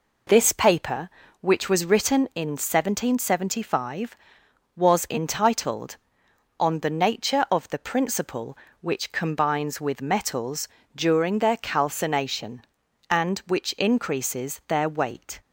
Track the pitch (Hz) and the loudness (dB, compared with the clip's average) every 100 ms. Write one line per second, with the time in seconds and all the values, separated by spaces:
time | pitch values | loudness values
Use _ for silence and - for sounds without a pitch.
0 | _ _ - 220 - - 220 170 - 127 | _ _ 4 6 6 4 4 4 -2 -6
1 | 170 - - _ 180 190 - 185 170 208 | -8 -16 -20 _ 0 0 2 0 4 2
2 | - 269 269 170 156 147 - 165 185 202 | 4 2 0 -2 -4 -4 0 0 0 -2
3 | 240 247 - 180 190 226 208 147 123 151 | 0 0 0 -2 0 -4 -2 -2 -2 -8
4 | 233 - _ _ _ _ _ - 180 175 | -10 -12 _ _ _ _ _ 2 4 4
5 | - 151 160 - 220 226 135 110 120 - | 2 -4 -4 2 2 2 -4 -6 -10 -16
6 | _ _ _ _ _ _ 165 165 151 156 | _ _ _ _ _ _ 0 0 -2 0
7 | 190 233 - 277 - 175 - 147 - 254 | 0 0 -2 0 2 0 -2 -10 -4 -2
8 | 262 - 170 120 120 - - _ 165 - | 0 -2 -6 -8 -10 -14 -20 _ -6 -4
9 | - - 165 156 147 147 151 - 147 135 | -4 -4 -4 0 0 2 -2 -4 -6 -4
10 | 135 208 - 131 117 147 - _ _ 143 | -2 -2 -2 -4 -6 -8 -10 _ _ -2
11 | 165 160 170 214 220 226 - 151 143 - | 2 4 2 2 0 0 -2 0 0 -2
12 | 160 147 139 - 110 123 _ _ _ _ | -2 -2 -2 -6 -10 -14 _ _ _ _
13 | _ 170 170 190 - 185 - - 202 240 | _ 0 0 -4 -2 -2 -2 -2 2 2
14 | - 135 - 127 135 - - 156 156 151 | 0 -4 -4 -6 -8 -10 -2 0 0 -2
15 | 127 120 - - _ | -4 -6 -16 -18 _